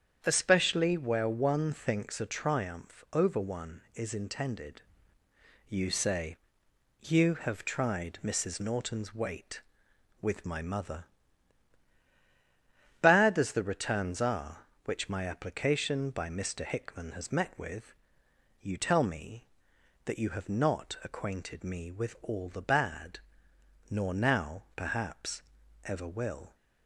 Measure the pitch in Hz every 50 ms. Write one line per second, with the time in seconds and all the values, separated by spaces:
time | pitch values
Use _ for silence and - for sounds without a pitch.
0 | _ _ _ _ - 170 156 - - - 185 175 - - - 170 165 170 175 170
1 | 139 117 113 113 110 113 113 117 135 139 143 151 156 156 143 - - - 110 104
2 | 98 - - - 110 - - - - 151 151 131 98 90 85 85 - - - -
3 | - _ - 151 180 190 - 110 98 95 92 87 82 82 80 85 - _ _ -
4 | 113 110 117 104 101 98 - - 139 135 117 85 76 73 - - - _ - _
5 | - _ _ _ _ _ _ _ - - - _ _ - 107 95 92 90 - -
6 | - 107 95 87 82 80 85 _ _ _ _ _ _ _ _ _ _ _ _ _
7 | - - 160 165 165 170 165 - - 127 104 - - - - - 131 120 101 87
8 | 87 85 - - - 107 98 - - 95 90 - 104 110 117 123 - - 117 110
9 | 104 - 107 110 113 98 87 - - _ - - _ _ _ _ _ _ _ _
10 | _ _ _ _ - 107 101 - - 90 82 80 82 87 98 101 92 - 80 85
11 | 87 _ _ _ _ _ _ _ _ _ _ _ _ _ _ _ _ _ _ _
12 | _ _ _ _ _ _ _ _ _ _ _ _ _ _ _ _ _ - _ _
13 | - 165 170 196 214 220 185 170 135 - - 113 98 98 98 - - - 113 104
14 | 95 90 90 - 120 123 117 85 71 76 78 - - _ _ _ _ - 98 -
15 | - - 98 95 92 90 87 - - 92 - - - 139 147 143 - - 147 139
16 | 139 139 131 92 82 82 82 92 95 - - - 82 - - - - - - 90
17 | 85 80 - 87 85 - 127 165 185 - - - 85 82 87 110 - - - _
18 | _ _ _ _ _ _ _ _ _ _ _ _ - 98 90 85 - - 175 165
19 | 135 95 80 78 80 85 104 117 - _ _ _ _ _ _ _ _ _ _ _
20 | _ - 113 - 110 104 - 107 - - 101 110 143 156 117 76 - - - -
21 | - - - - - 104 95 92 87 - - - - 92 92 90 85 87 90 101
22 | 117 117 - - - - 113 95 90 92 - 98 92 - 135 147 135 90 76 78
23 | 80 85 - - - - _ - _ - _ _ - - - - _ - 104 104
24 | 98 92 90 98 113 135 135 104 80 76 80 95 - _ _ - 90 - - 117
25 | 110 78 - - - - - - - - - - - - - - - - 101 87
26 | 87 85 87 110 123 110 76 67 - - - _ _ _ _ _ _